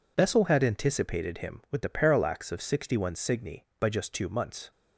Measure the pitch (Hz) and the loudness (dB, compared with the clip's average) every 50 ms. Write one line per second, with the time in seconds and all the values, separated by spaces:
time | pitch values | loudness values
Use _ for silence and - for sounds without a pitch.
0 | _ _ _ - 185 - - 240 196 - 160 139 135 120 104 - - 143 - - | _ _ _ 2 2 6 6 4 4 6 4 4 4 2 2 2 0 0 0 0
1 | 98 - - 85 85 87 85 - - 85 - - _ _ - - - 90 _ - | -2 -2 -2 -4 -4 -4 -6 -6 -8 -10 -10 -12 _ _ -6 -4 -4 -4 _ 2
2 | 147 156 151 123 78 80 87 - - - 87 - - - - 147 - - 127 107 | 4 4 6 4 4 2 -2 -6 -6 -8 -8 -8 -2 -2 -2 -4 -2 -2 -2 0
3 | 95 90 85 - - - 123 120 120 82 85 - _ _ _ _ 113 110 104 101 | 0 -2 -4 -4 -2 -2 -2 -2 -4 -12 -12 -14 _ _ _ _ -2 0 0 -2
4 | - - - - 101 82 98 117 101 - - - - - _ _ _ _ _ | -4 -4 -6 -6 -6 -2 -2 -4 -4 -4 -8 -16 -16 -18 _ _ _ _ _